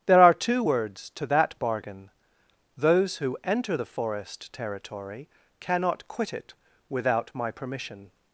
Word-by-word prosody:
"There 185 -1 +10
are 175 -1 +12
two 240 +7 0
words 110 - -1
to - - -5
that - - +3
bargain: 105 -4 -5 0.7
those 175 +7 +4
who 130 -4 -3
enter 205 +1 0
the - - -2
forest 105 -4 -7
territory 100 +3 -9 0.3
cannot 180 -1 -1
quit 230 -3 -4
it - - -10 0.4
without 125 -4 0
my 120 -3 -4
permission!" 125 -7 -10
125 Hz, 135 wpm, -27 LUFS, -, 0.7 s, are